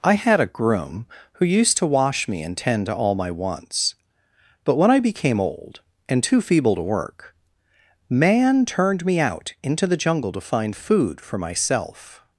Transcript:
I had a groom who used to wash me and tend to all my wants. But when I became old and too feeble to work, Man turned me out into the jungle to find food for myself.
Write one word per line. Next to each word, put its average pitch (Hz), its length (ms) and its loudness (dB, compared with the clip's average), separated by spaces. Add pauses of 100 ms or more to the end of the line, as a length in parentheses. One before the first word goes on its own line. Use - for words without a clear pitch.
I 185 100 4
had 208 260 2
a 120 80 2
groom 101 580 -2 (280)
who - 120 0
used 202 320 2
to - 80 0
wash 139 420 0
me 92 140 -6
and 87 160 -8
tend 107 300 -2
to 107 80 -4
all 101 200 0
my 92 140 -4
wants. 87 680 -6 (680)
But 139 120 2
when 180 160 4
I 277 80 4
became 165 400 0
old - 420 -6 (280)
and 127 140 2
too 254 200 2
feeble 123 340 2
to 85 60 -4
work, - 540 -6 (760)
Man 240 540 4
turned 185 400 -2
me 180 140 0
out - 420 -4
into 156 240 0
the 180 100 0
jungle 151 360 -2
to 95 80 -8
find 110 360 -2
food 104 440 0
for - 180 -8
myself. - 840 -6 (140)